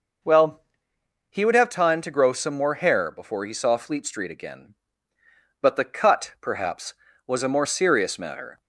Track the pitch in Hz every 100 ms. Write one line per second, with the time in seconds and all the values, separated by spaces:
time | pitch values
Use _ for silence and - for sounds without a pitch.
0 | _ _ 165 156 160 - _ _ _ _
1 | _ _ _ - 214 233 240 - 170 160
2 | 160 143 131 127 156 143 143 147 175 110
3 | 82 82 - 104 104 110 123 117 - 147
4 | - 110 92 82 76 65 67 _ _ _
5 | _ _ _ _ _ _ 135 - 131 -
6 | 214 - - _ - 98 90 - - _
7 | _ _ - 127 131 143 143 - 185 131
8 | 92 - 82 67 117 -